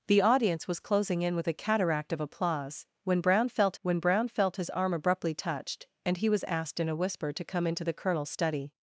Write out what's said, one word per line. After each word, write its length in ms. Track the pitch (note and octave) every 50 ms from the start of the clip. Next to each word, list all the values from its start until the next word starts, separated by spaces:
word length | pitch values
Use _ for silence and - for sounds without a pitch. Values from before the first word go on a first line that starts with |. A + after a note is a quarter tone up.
| _
The 140 | - G3+ G3+
audience 460 | F3+ G#3+ B3+ C4+ B3 F#3+ E3+ D#3+ -
was 120 | - F3 -
closing 420 | - - G#3 G3+ G#3 - F3+ F3
in 140 | F3 F3 F3
with 120 | E3+ E3
a 60 | E3+ D#3
cataract 580 | - - A3 G#3+ A3 F#3+ E3 D#3 D3+ D3+ _
of 100 | E3 D3
applause, 640 | D3+ C#3+ - - F#3+ F3 E3 D3 C#3 C#3+ - - - _ _ _ _
when 180 | F#3 F3+ F3+
Brown 280 | D#3+ F#3 F#3 G#3+ B3 B3
felt 280 | - - G3+ G3 - -
when 180 | - F3+ F3 F3
Brown 280 | - F3+ F#3 G#3 A#3+ A#3
felt 280 | _ - G3 F#3 -
his 140 | - F3 -
arm 220 | - F#3 F#3 F#3
abruptly 420 | F3+ D#3+ D3+ F3+ F#3 _ - E3 D#3
touched, 520 | - - F3+ D3+ C3+ - - - _ - _ _ _ _
and 120 | F3+ F3+
he 120 | E3+ G#3 A3
was 140 | G#3 G3 -
asked 360 | - E3+ D#3+ E3 - - -
in 80 | E3 D#3+
a 80 | D#3
whisper 360 | D#3+ F3+ F#3+ - _ - D3
to 120 | D3+ - E3+
come 220 | - - F3+ F3
into 180 | E3 E3 - D#3+
the 80 | E3
colonel's 380 | D#3+ - - F#3+ F3 D#3 D3 -
study. 420 | - - F3 D#3+ D#3 C#3+ C#3 C#3+ _ _ _